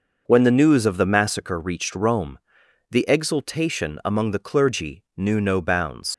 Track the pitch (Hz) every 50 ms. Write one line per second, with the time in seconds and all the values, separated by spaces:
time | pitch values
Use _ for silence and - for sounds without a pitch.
0 | _ _ _ _ _ - 120 123 123 123 123 131 151 156 151 127 107 110 90 90
1 | 95 95 104 104 104 104 - 104 - - 92 82 80 92 87 82 - - - 95
2 | 101 113 120 110 85 71 65 - _ _ _ _ _ _ _ _ _ _ 113 123
3 | - - 139 156 156 - 165 143 - - - - 165 156 - - - 76 76 -
4 | _ 95 104 107 110 110 98 101 _ - - 143 139 135 110 - 85 73 71 -
5 | _ _ _ - 95 104 107 107 101 98 95 95 82 87 90 90 85 76 60 57
6 | - - -